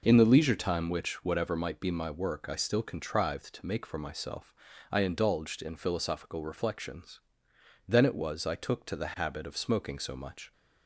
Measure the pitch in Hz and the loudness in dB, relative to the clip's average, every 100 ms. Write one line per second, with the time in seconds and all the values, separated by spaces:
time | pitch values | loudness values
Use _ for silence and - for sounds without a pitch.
0 | 113 117 113 131 151 101 - 85 85 87 | 8 8 10 8 6 0 0 0 0 -2
1 | - - 92 85 85 85 85 78 92 85 | -2 -6 -2 0 0 -2 -2 -2 -4 -2
2 | 82 76 92 76 - 71 - 104 - 85 | -4 -4 -4 -4 -6 -6 -2 -2 -2 -8
3 | - 110 85 71 - - 87 90 - 80 | -2 0 0 -2 -10 -12 -6 -6 -4 -8
4 | 73 - - - - _ - - - 104 | -8 -8 -8 -10 -12 _ -20 -20 -4 0
5 | 95 85 110 82 78 - 78 82 92 85 | 0 2 2 2 -4 -8 -8 -4 -2 -2
6 | - 78 - 82 78 - 113 - - 90 | -2 -4 -6 -8 -8 -4 -4 -4 -10 -10
7 | - - _ _ _ _ - - - 117 | -16 -20 _ _ _ _ -20 -20 4 6
8 | 131 - 82 76 80 85 - 120 - 76 | 6 2 -4 -2 -4 -4 -4 -4 -4 -6
9 | 80 - 82 78 78 - - 110 - 69 | -6 -2 -4 -4 -8 -8 -2 -2 -2 -8
10 | - 65 67 - - _ _ _ | -8 -8 -10 -12 -20 _ _ _